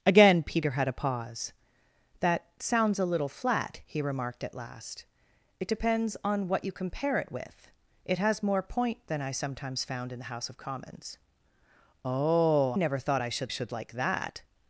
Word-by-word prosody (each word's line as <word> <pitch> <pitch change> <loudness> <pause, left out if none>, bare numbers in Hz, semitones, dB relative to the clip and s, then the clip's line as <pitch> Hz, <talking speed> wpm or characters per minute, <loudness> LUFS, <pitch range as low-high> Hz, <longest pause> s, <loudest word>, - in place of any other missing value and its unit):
Again 195 -2 +11
Peter 155 -1 0
had 135 0 +1
a 130 - 0
pause. 120 -4 -4 0.7
"That 170 -1 +2
sounds 220 -4 +3
a 190 - +2
little 170 -5 0
flat," 250 - -1
he 155 - -3
remarked 125 -4 -4
at - - -6
last. - - -10 0.5
"It 185 - -4
depends 225 0 +1
on 200 -1 0
what 190 +2 0
you 195 - -2
compare 190 +10 -1
it - - -6
with. - - -10 0.3
It 185 - 0
has 215 +2 +2
more 200 -2 +2
point 240 +3 -2
than 155 -2 -3
I 135 - -3
sometimes 135 -1 -3
found 125 -1 -6
in 125 - -8
the 125 0 -9
House 120 +1 -4
of 130 - -16
Commons." 135 -1 -10 0.8
"Oh 145 0 +4
never 155 -7 +1
thought 135 -1 +1
I 120 - -2
should 115 - -3
should - - -5
like - - -7
that!" - - -2
155 Hz, 175 wpm, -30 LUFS, 130-195 Hz, 0.8 s, Again